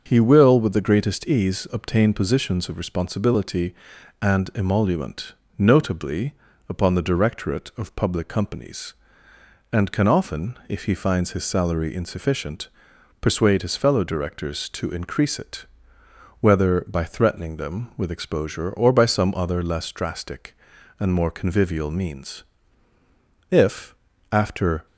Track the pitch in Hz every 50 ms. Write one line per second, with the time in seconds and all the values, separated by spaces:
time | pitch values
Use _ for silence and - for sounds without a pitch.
0 | _ - 123 117 113 117 143 151 143 131 127 123 110 107 98 107 95 - 104 104
1 | 98 107 95 - - - 151 120 95 95 90 - - - - 107 - - - 110
2 | 110 107 104 - 101 92 123 139 - - 92 90 - - 80 92 85 - _ 90
3 | 90 - - 101 101 120 117 107 95 - - 90 87 90 _ _ - - - -
4 | - - _ _ 104 101 98 95 92 - _ - 95 92 95 107 107 92 87 80
5 | 69 53 - - - - - _ _ _ _ - 98 104 131 156 - - 92 80
6 | 76 69 73 85 117 147 - _ _ _ _ _ _ - 95 - 104 92 92 90
7 | 80 92 90 85 104 120 - - - - 71 - _ - _ - 101 - _ -
8 | 110 95 87 82 82 - - - 87 - - - - - 82 - - - - _
9 | _ _ _ _ _ - - _ - _ _ _ _ _ - 110 98 95 - -
10 | 101 104 135 185 185 - - 76 85 120 123 - - - 104 95 - - 95 -
11 | - 98 92 90 87 - - 92 - - - 95 90 85 82 80 80 78 - 90
12 | 87 - - 92 - 139 139 - - 73 76 - - _ _ _ _ _ _ _
13 | _ _ _ _ - 107 - - 113 104 98 92 90 90 - - - 139 143 117
14 | 90 78 85 76 71 73 - - 82 71 71 - - - - - - - - 87
15 | 87 - - - 147 143 - - - _ - - - _ - _ _ _ _ _
16 | _ _ _ - - - _ _ - 107 101 92 95 92 90 90 - - 101 85
17 | 85 - - - 117 107 - - 87 80 80 76 76 71 82 104 120 - - -
18 | 98 82 85 - - _ - 76 78 80 - 82 80 90 - - 117 123 127 123
19 | 117 113 - - 92 95 - - 90 87 90 87 87 85 82 82 - - - -
20 | 92 82 82 - - - - - _ - _ _ _ _ - - - _ _ _
21 | 101 95 90 87 85 82 - - - 92 87 101 98 87 85 78 76 73 78 92
22 | 95 85 71 67 65 - - - - _ _ _ _ _ _ _ _ _ _ _
23 | _ _ _ _ _ _ _ _ _ _ 185 170 - 151 - - - - _ _
24 | _ _ _ _ _ _ - 107 104 - - - 101 87 80 78 - _ _